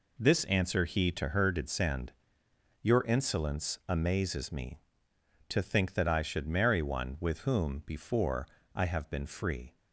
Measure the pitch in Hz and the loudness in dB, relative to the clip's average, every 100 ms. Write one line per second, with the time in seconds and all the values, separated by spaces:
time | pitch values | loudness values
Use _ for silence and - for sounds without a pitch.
0 | _ - 113 170 - 95 90 98 85 98 | _ 2 4 4 2 2 2 2 2 2
1 | 90 - 71 98 95 85 71 - 85 65 | 2 2 -2 2 2 0 -4 -2 0 0
2 | 65 _ _ _ _ _ _ _ 107 120 | -6 _ _ _ _ _ _ _ 2 2
3 | - 123 - 87 76 73 - - - 87 | 4 0 0 -2 -2 -2 -6 -8 -2 0
4 | 85 95 92 71 64 73 64 73 _ _ | 2 2 0 -4 -6 -6 -8 -12 _ _
5 | _ _ _ _ _ 110 - 107 92 - | _ _ _ _ _ -4 0 0 2 0
6 | 85 80 78 - 73 87 117 98 71 65 | 2 2 0 -4 -2 2 2 2 0 -2
7 | 65 71 87 78 135 123 76 69 - 76 | -4 -4 -4 -2 -2 0 0 -4 -8 -12
8 | - 120 80 64 65 - _ - 90 85 | -4 0 0 -2 -6 -18 _ -4 -2 -2
9 | 73 73 71 - 95 64 62 _ _ | -4 -6 -6 -4 -4 -4 -10 _ _